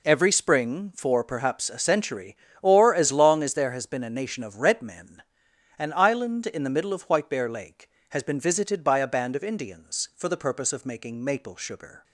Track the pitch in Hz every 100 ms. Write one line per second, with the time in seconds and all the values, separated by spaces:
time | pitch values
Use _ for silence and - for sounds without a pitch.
0 | 156 143 143 - - 139 117 151 202 -
1 | 139 123 117 123 131 - - 113 - 208
2 | - 107 95 - _ _ 190 190 233 175
3 | 143 139 151 156 143 - 135 127 117 135
4 | 117 117 131 - 110 104 151 226 113 85
5 | 87 82 _ _ _ _ _ - 151 151
6 | 196 233 240 233 226 165 135 139 196 190
7 | - 156 147 131 120 113 90 _ _ _
8 | _ 143 131 143 165 175 202 196 143 135
9 | 135 131 123 139 196 220 117 85 _ -
10 | - _ 180 180 139 123 127 135 131 117
11 | 117 117 131 139 104 87 - 101 71 -
12 | _